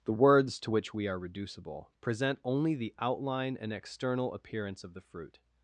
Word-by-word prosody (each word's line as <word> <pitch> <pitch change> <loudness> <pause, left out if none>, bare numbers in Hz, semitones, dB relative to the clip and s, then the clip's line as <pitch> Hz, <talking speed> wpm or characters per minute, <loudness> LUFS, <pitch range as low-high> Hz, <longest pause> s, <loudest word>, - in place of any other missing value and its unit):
The 110 - +1
words 135 +2 +7
to 115 - -5
which 110 -1 +1
we 105 -1 -2
are 95 -1 -3
reducible, 90 +2 -10
present 135 +3 0
only 145 +5 +2
the 115 -6 -6
outline 130 +1 -1
and 110 -1 -7
external 125 +5 -3
appearance 100 -3 -7
of 95 -4 -15
the 95 - -14
fruit. 95 - -15
115 Hz, 180 wpm, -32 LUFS, 100-130 Hz, -, words